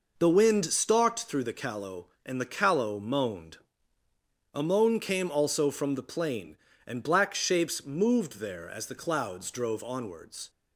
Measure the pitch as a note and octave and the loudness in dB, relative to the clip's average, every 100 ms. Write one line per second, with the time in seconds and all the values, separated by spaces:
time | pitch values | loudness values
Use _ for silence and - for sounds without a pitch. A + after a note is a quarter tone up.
0 | _ _ E3+ F3+ A3 G#3 D#3+ - - A3+ | _ _ 6 8 6 4 2 -2 2 4
1 | A#3 E3+ - C#3+ A2+ - C3 G#2+ G2 F2+ | 4 0 -4 -2 -2 -4 -6 -6 -8 -10
2 | - _ - C3 B2 - G3+ D#3+ A2 G#2 | -14 _ -8 -4 -4 2 2 4 0 -4
3 | G#2 C#3 B2 F#2+ D#2+ D#2 _ _ _ _ | -2 0 0 -2 -12 -20 _ _ _ _
4 | _ _ _ _ _ C#3 D#3 G3 A3+ A3 | _ _ _ _ _ -4 0 4 4 2
5 | - F#3 F3+ C#3+ D3 - C#3+ - C#3+ C3+ | 0 -2 0 2 2 2 0 0 -2 -2
6 | B2+ - E3 A#2 E2+ D#2 _ _ - B2+ | -4 -4 -4 -4 -8 -20 _ _ -10 -6
7 | A2 F3 - - - F3+ E3 - C#3+ D3 | 2 2 2 -2 0 2 0 -4 -6 0
8 | A3+ B3 E3+ - G#2 F2 E2+ G2+ - B2+ | 4 4 0 -6 -8 -8 -10 -10 -10 -8
9 | - D3+ A2 F2+ F#2 B2 A#2 A2 A2+ B2+ | -2 -2 -2 -6 -10 -6 -4 -4 -6 -6
10 | A2 E2 E2+ - - _ _ | -8 -12 -16 -16 -16 _ _